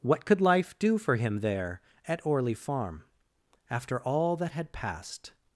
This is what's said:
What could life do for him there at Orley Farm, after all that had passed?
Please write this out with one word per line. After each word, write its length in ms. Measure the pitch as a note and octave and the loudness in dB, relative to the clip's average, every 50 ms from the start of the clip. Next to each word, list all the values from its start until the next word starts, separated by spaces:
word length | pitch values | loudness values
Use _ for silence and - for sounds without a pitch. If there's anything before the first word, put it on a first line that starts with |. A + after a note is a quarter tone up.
What 240 | - B2 D#3 - - | 4 2 2 2 4
could 160 | - G#3 F3+ | 2 4 6
life 360 | F#3+ F#3 F3+ F#3 F3+ - - _ | 6 4 4 4 2 -2 -4 _
do 180 | G3+ G#3+ A3 | 2 2 2
for 180 | G#3 - - B2+ | 2 0 0 0
him 260 | A2 A#2+ A2+ G#2 G#2 | 2 2 0 0 0
there 380 | G#2 G#2+ G2+ G2 F#2 F2 F2+ F#2+ _ _ _ _ _ | 0 0 0 0 -2 -4 -6 -10 _ _ _ _ _
at 180 | - E3 E3+ - | -6 -6 -4 0
Orley 300 | D#3 D3 C3+ B2 B2 A2 | 0 0 2 2 0 -2
Farm, 480 | - - - C#3+ C3+ A2+ F2+ D#2+ E2 - _ _ _ _ _ _ _ _ _ _ _ _ _ | -4 -4 -4 -2 -2 -2 -4 -6 -10 -14 _ _ _ _ _ _ _ _ _ _ _ _ _
after 320 | A#2+ A#2+ - - C3 B2 | -6 -6 -4 -4 -4 -2
all 340 | - B2+ C#3 D#3 E3 E3+ F3 | -2 0 0 2 2 2 0
that 140 | D#3+ F3 E3 - | 0 -2 -4 -4
had 180 | D#3+ E3 - | -6 -8 -6
passed? 600 | - - - G#2 E2+ D#2+ F#2+ - - - - - _ _ _ _ _ | -8 -6 -6 -6 -6 -6 -10 -14 -16 -14 -16 -20 _ _ _ _ _